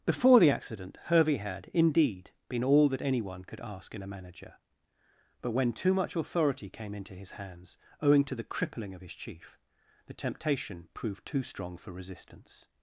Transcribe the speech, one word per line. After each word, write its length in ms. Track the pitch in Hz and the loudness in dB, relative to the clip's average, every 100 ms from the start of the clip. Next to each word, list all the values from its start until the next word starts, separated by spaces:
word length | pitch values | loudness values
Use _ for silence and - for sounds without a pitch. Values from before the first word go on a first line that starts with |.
Before 360 | - - 262 247 | 0 4 8 8
the 100 | 160 | 8
accident 500 | 127 - 104 92 - - | 4 -4 -10 -10 -12 2
Hervey 300 | 170 156 127 | 4 4 0
had, 320 | 104 92 - | -4 -8 -2
indeed, 580 | - 165 156 143 92 - _ _ | 4 4 4 2 0 -16 _ _
been 160 | 123 | -2
all 240 | 127 147 147 | 4 6 6
that 140 | 131 | 2
anyone 420 | 139 131 98 92 | 0 0 -2 -8
could 160 | 92 - | -10 -10
ask 340 | 90 95 - | -8 -10 -10
in 80 | 101 | -10
a 60 | 98 | -8
manager. 480 | 98 90 90 - - _ _ _ _ _ _ _ _ | -10 -12 -16 -18 -18 _ _ _ _ _ _ _ _
But 100 | 123 | -2
when 220 | 117 127 | 0 0
too 200 | 117 185 | 2 0
much 220 | 190 180 | 2 0
authority 540 | 175 147 175 151 127 98 | -4 -2 0 0 0 -10
came 260 | - 104 | -10 -8
into 200 | 104 95 | -8 -10
his 180 | 95 98 | -12 -12
hands 440 | - 98 87 90 - _ _ | -10 -12 -12 -18 -20 _ _
owing 220 | 147 143 | 4 6
to 100 | 139 | 4
the 100 | 117 | -4
crippling 500 | - - 151 - 101 | -6 -4 -4 -4 -8
of 60 | 92 | -8
his 120 | 90 | -12
chief, 460 | - - 85 - _ _ _ _ _ - | -12 -12 -12 -18 _ _ _ _ _ -16
the 60 | |
temptation 760 | - 131 - 156 143 - 90 85 | -8 -8 -4 -2 -2 -4 -12 -12
proved 320 | - 110 98 | -6 -6 -6
too 180 | - 139 | -4 -4
strong 340 | 123 - 90 87 | -4 -8 -8 -8
for 140 | - | -10
resistance. 760 | 90 92 92 - 85 - - _ _ | -10 -10 -12 -14 -18 -20 -20 _ _